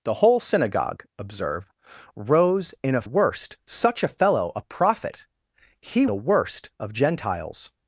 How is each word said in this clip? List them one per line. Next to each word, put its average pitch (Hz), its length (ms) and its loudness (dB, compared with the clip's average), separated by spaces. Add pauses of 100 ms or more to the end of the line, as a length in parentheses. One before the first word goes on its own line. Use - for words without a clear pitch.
The 110 120 -2
whole 240 240 6
synagogue, 104 640 0 (140)
observe, 95 520 -6 (440)
rose 170 680 0
in 131 140 0
a 117 80 -2
worst. 143 640 -2
Such - 380 0
a - 80 -2
fellow 143 420 2
a 104 100 -8
prophet! - 640 -2 (520)
He - 280 0
the 101 80 0
worst 127 640 0
of 107 140 -8
Gentiles! 107 800 -2 (160)